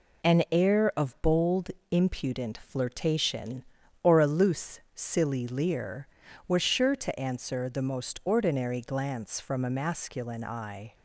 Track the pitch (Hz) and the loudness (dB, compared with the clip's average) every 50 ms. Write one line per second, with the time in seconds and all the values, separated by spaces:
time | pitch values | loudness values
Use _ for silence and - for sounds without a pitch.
0 | _ _ _ _ - 170 170 170 - _ 160 170 185 196 208 214 220 214 - - | _ _ _ _ 2 4 6 6 4 _ 2 4 4 4 4 4 2 2 2 0
1 | 147 131 - _ - 156 160 165 170 175 180 190 175 - - _ _ _ 175 175 | -2 -2 -4 _ 2 4 4 4 2 2 0 -2 -2 -6 -12 _ _ _ 2 4
2 | 180 185 - - - 131 120 - 123 110 110 - - - - 135 127 123 _ - | 4 2 2 -2 -4 -4 -4 -4 -6 -8 -8 -12 -16 -8 -4 -2 -2 -2 _ -2
3 | - 160 156 156 - - - 113 - 110 131 127 - - _ _ _ _ _ _ | 0 0 0 2 0 -2 -4 -6 -8 -8 -10 -10 -12 -16 _ _ _ _ _ _
4 | - 175 165 160 151 143 147 165 190 202 156 - - - - - _ _ _ - | 4 6 8 8 6 4 4 4 2 2 2 0 -4 -6 -6 -12 _ _ _ -2
5 | - - - 175 160 143 139 127 120 117 123 131 156 185 165 123 110 98 92 135 | 0 2 2 2 2 0 0 -4 -4 -4 -4 -2 -2 -2 -2 -4 -6 -8 -10 -12
6 | 139 _ _ _ _ - - - - - 180 180 - - - - 254 269 277 269 | -14 _ _ _ _ -20 -20 -20 -4 0 0 0 2 0 0 2 2 2 0 -2
7 | - - - - 135 131 127 123 - - 135 127 127 127 120 139 131 131 131 127 | -4 -6 -4 -4 -4 -4 -4 -4 -4 -4 -4 -4 -4 -4 -2 -2 -2 -2 -4 -4
8 | 127 - - - - 180 208 233 214 175 143 131 127 123 123 123 117 - 135 135 | -6 -6 -8 -6 -2 0 0 2 2 2 0 0 -2 -2 -4 -6 -6 -4 -4 -4
9 | 135 139 135 120 107 - - - - - 139 131 127 123 127 135 143 165 170 - | -4 -4 -6 -6 -6 -6 -8 -8 -6 -4 -4 -2 -2 -2 -2 -2 -2 -4 -4 -4
10 | - - - 127 120 120 117 117 113 113 117 117 110 104 101 98 107 113 _ _ | -8 -8 -8 -8 -8 -6 -8 -8 -6 -8 -8 -8 -8 -10 -10 -12 -14 -16 _ _